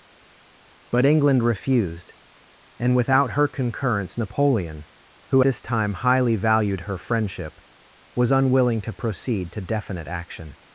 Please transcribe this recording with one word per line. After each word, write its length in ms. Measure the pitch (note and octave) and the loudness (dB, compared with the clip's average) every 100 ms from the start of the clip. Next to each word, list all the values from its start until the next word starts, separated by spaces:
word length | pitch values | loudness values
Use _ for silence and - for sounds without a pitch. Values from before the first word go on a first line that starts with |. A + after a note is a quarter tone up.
| _ - - - - - - - - | _ -20 -20 -20 -20 -20 -20 -20 -2
But 140 | B2 C3+ | 2 4
England 380 | D#3 C#3+ C3 | 4 4 4
refused, 680 | A#2 A2 - B2+ F2+ E2+ - - - - - - - - | 2 0 2 2 0 -6 -14 -20 -20 -20 -20 -20 -20 -4
and 160 | B2 B2 | 0 2
without 360 | A#2+ C3+ B2+ | 4 2 2
her 140 | A#2+ D3 | 0 0
concurrence 720 | - B2 - C3+ G#2 F#2+ - | 0 -4 -2 0 0 -2 -4
Napoleon, 680 | G#2+ - C#3+ A#2 E2 D#2 D2 - - - - | -4 0 2 2 -2 -8 -14 -20 -20 -20 0
who 160 | C3 | 2
this 180 | C3+ B2+ | 2 0
time 320 | - A#2 G#2 | -4 -2 0
highly 420 | F#2+ B2+ C3 B2 | -2 0 2 2
valued 460 | A2 A2 A2 G#2 F#2+ | 0 2 2 0 -2
her 160 | F2+ F#2 | -4 -8
friendship 640 | - A2+ G#2 - D#2 - - - _ - - | -2 -2 -2 -6 -10 -12 -20 -20 _ -20 -8
was 160 | - A#2+ | -2 2
unwilling 500 | C3+ C3+ C3 B2 A2+ | 2 4 4 2 0
to 100 | A2+ | -4
proceed 580 | - A#2 G2+ - G#2 F2 | -4 -4 -4 -2 -2 -4
to 80 | - | -8
definite 460 | F#2 A2 - F#2 D2+ | -4 -4 -4 -8 -6
action. 500 | F2 E2+ - D#2 C#2+ - | -8 -10 -12 -14 -14 -20